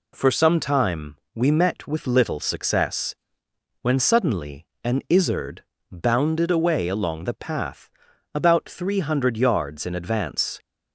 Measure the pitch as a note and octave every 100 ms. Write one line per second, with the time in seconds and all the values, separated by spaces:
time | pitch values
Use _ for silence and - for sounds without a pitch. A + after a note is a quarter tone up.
0 | _ - C3+ - E3 E3+ C#3 C#3+ G#2 E2
1 | D2 D2+ _ A#2 C3 D3+ F3+ - - D3+
2 | C3 B2 A#2+ D2+ - E2 - G2+ D#2 -
3 | - - _ _ _ _ _ _ B2 C3
4 | - A#3 D#3+ F#2+ D2 C#2+ _ _ A#2+ C3
5 | - F3+ D3+ F2 C#2 E2+ _ _ _ F2
6 | A#2+ A#2+ D3+ D#3+ E3+ E3+ E3+ D3 F2 G2+
7 | F2+ D#2+ F2+ - - D#3 D2 - - _
8 | _ _ _ D3 E3+ E3+ - - F3+ G3+
9 | D3 D3+ B2 A2 B2 G2 D2 D#2 F2+ F2
10 | F2 A2 E2 - - - _ _ _